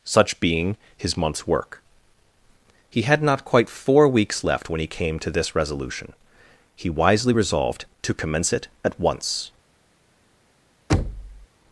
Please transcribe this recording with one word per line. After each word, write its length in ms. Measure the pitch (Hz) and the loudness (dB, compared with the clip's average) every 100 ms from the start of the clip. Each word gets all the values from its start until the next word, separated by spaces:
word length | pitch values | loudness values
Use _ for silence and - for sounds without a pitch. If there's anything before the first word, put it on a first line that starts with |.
Such 360 | - 107 104 - | 4 2 2 0
being 380 | 87 82 90 107 _ _ | 0 0 -2 -4 _ _
his 200 | 92 - | -6 -2
month's 300 | 78 76 - | -2 -4 -2
work 320 | 76 - - _ _ _ _ _ _ _ _ _ _ _ | -2 -2 -20 _ _ _ _ _ _ _ _ _ _ _
he 140 | 120 | -2
had 200 | 110 151 | 2 2
not 220 | 151 135 | 2 0
quite 240 | - 123 113 | 2 2 2
four 360 | - - 139 | -4 4 6
weeks 380 | 147 123 104 - | 6 4 0 -2
left 260 | 85 71 - | -2 -2 -2
when 120 | 80 | -4
he 60 | 80 | -4
came 300 | - 85 80 | -4 -4 -2
to 120 | - | -4
this 240 | 82 80 | -4 -2
resolution 580 | 82 73 71 64 - - - _ _ _ _ _ | -2 -2 -4 -8 -10 -14 -20 _ _ _ _ _
he 140 | - 90 | -8 -6
wisely 440 | 76 85 107 123 | 2 4 4 2
resolved 540 | 117 101 76 62 - - _ | 2 0 0 -2 -6 -16 _
to 120 | - | -6
commence 380 | - 80 78 87 | -4 -2 -2 -2
it 140 | 120 - _ | -4 -6 _
at 140 | 104 - | -6 -2
once. 520 | 82 67 - - - _ _ _ _ _ _ _ _ _ _ _ _ _ _ - - - - - - _ _ | -2 -2 -6 -8 -10 _ _ _ _ _ _ _ _ _ _ _ _ _ _ -2 0 -10 -16 -20 -20 _ _